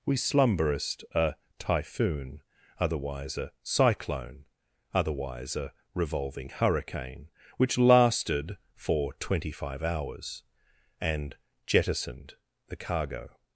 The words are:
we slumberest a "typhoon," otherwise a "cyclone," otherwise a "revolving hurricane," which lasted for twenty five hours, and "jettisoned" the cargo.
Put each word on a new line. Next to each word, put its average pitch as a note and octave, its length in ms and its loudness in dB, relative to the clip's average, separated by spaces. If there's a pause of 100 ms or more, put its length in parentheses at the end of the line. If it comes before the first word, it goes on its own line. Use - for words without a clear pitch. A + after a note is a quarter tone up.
we C#3 120 2
slumberest E2 840 2 (100)
a D#2+ 220 2 (240)
"typhoon," D2 800 -2 (380)
otherwise C#2+ 580 -2
a C#2 140 -6 (100)
"cyclone," C2+ 840 0 (480)
otherwise C2+ 640 -2
a D2 160 -4 (220)
"revolving C#2 560 -2
hurricane," D2 800 -2 (280)
which B2+ 200 2
lasted A#2+ 800 6 (180)
for D2 380 0
twenty E2 380 -2
five C#2 320 -8
hours, D2+ 600 -6 (560)
and D2+ 360 -2 (320)
"jettisoned" C#2+ 680 0 (340)
the - 100 -10
cargo. C2+ 600 -4 (180)